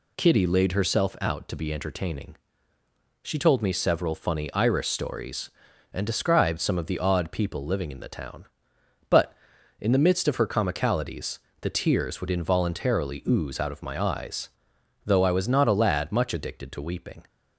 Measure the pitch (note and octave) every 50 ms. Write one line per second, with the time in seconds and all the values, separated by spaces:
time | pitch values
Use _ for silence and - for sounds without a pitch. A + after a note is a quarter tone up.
0 | _ _ _ - - F3 D3 A2 F2+ F2 F2+ F#2 F#2+ F#2 F2+ G2+ F#2 - - A2
1 | G2 G2 - - G2 F2+ - - - - - D#2 E2 D2+ D2+ D2+ - D#2+ - -
2 | G2 F2 D#2 C#2 - D#2 D#2 _ _ _ _ _ _ _ _ _ _ _ _ _
3 | _ _ _ _ _ - - D3 - E3+ C#3 A2+ G#2+ F#2+ F2+ - - F#2 E2+ E2
4 | F2 E2 D#2 - - F2+ E2 D#2 D2+ D2 - G2 A2 A#2+ G2 D2 C2+ - - -
5 | C#2 C2 B1+ A#1 A1+ B1+ - - - - _ _ - - _ _ _ _ - -
6 | G#2 G#2+ A2 - - - E3 E3 G2 E2 E2+ E2 - - F#2+ F2 E2 - F#2 -
7 | E2+ F#2+ F#2+ F2+ E2+ - - - G#2 - - D2 C#2 D2+ E2 G2 F2+ D2+ C2+ B1+
8 | G#1+ - - - C2+ A#1+ - D#2 F#2+ _ _ _ _ _ _ _ _ _ _ _
9 | _ _ F#3 C#3+ - - _ _ _ _ _ _ _ _ _ _ - A2+ B2+ C3+
10 | D3 F3+ F3+ - - D3+ B2+ - A2+ - - A#2+ G2+ F#2 E2+ - - A#2+ G2 D#2+
11 | D#2 D2+ C2 C2+ - - - - _ _ _ _ - G2 - - - E3 C#3 F2+
12 | C#2+ C2 - - - E2+ F2+ F2 E2 F2+ F#2 F2+ F2+ F2 E2+ - - B2+ A#2 F2+
13 | D2 C2+ C#2 C#2+ - - B2+ G2+ D#2 C#2+ - - D2+ C#2+ C#2+ - - C#2 C2+ D#2+
14 | G2+ G2 C#2+ - C2 - - - - - _ _ _ _ _ _ _ _ _ _
15 | _ G#2 G2+ F#2 F#2 F#2 F2+ F#2+ F#2+ A#2 C3 C#3 C#3+ B2 G#2 G2 A2+ G2+ D#2 D2
16 | D2+ D2+ G2+ A#2 B2+ - - D#2 - - - _ C2+ C2+ - D2 D2 E2+ F2+ E2+
17 | _ - - - - _ _ _ _ _ _